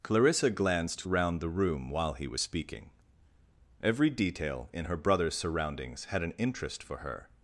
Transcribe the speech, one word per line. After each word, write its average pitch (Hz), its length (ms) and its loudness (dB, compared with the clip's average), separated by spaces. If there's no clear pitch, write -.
Clarissa 127 460 4
glanced 90 560 0
round 87 380 2
the 85 80 -2
room 82 400 0
while 78 240 0
he 71 140 -6
was 62 140 -4
speaking. - 520 -6
Every 139 280 4
detail 82 600 -2
in 82 140 -6
her 85 140 -2
brother's 87 380 4
surroundings 73 720 -4
had 92 180 -2
an 85 140 -4
interest - 460 -4
for 69 140 -8
her. 62 320 -10